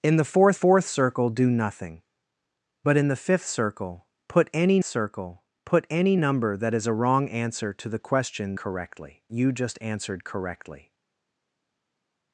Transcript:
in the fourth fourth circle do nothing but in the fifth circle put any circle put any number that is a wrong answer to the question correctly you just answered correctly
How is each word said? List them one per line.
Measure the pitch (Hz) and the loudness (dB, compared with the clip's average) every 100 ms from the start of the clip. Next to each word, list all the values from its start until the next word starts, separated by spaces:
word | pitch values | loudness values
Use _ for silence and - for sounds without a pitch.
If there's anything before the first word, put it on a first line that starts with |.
in | 156 | 4
the | 160 | 2
fourth | 147 185 196 | 2 4 4
fourth | 185 180 190 | 6 4 4
circle | 175 - 127 - 120 | 2 0 0 2 -2
do | 113 127 | 2 2
nothing | 120 107 - 90 80 _ _ _ _ _ _ _ _ | 2 -2 -6 -14 -14 _ _ _ _ _ _ _ _
but | 147 147 | 0 2
in | 143 | 2
the | 131 | -2
fifth | - 185 - | 0 -2 -2
circle | - 107 - 95 87 _ _ - | -4 -4 -4 -10 -10 _ _ 0
put | 175 160 | 2 2
any | 151 180 190 | 2 4 2
circle | - 123 104 - 92 90 _ _ | 2 -4 -4 -6 -12 -14 _ _
put | - 170 - | 0 0 0
any | 160 190 | 0 2
number | 190 147 135 113 98 | 2 2 0 0 0
that | 113 | -2
is | 113 | 0
a | 110 | -2
wrong | 110 123 131 139 | 0 2 2 0
answer | 113 117 - 107 | -4 -6 -6 -8
to | 95 113 | -8 -8
the | 107 | -10
question | - 135 127 - 101 | -2 -2 -2 -6 -6
correctly | 95 104 92 87 - 73 _ _ | -6 -6 -8 -10 -16 -20 _ _
you | 117 131 | -2 -2
just | 123 123 - | 0 -6 -6
answered | 110 107 - 95 | -8 -8 -6 -10
correctly | - 101 92 85 - 71 _ _ _ _ _ _ _ _ _ _ _ _ _ _ _ | -8 -8 -8 -10 -14 -20 _ _ _ _ _ _ _ _ _ _ _ _ _ _ _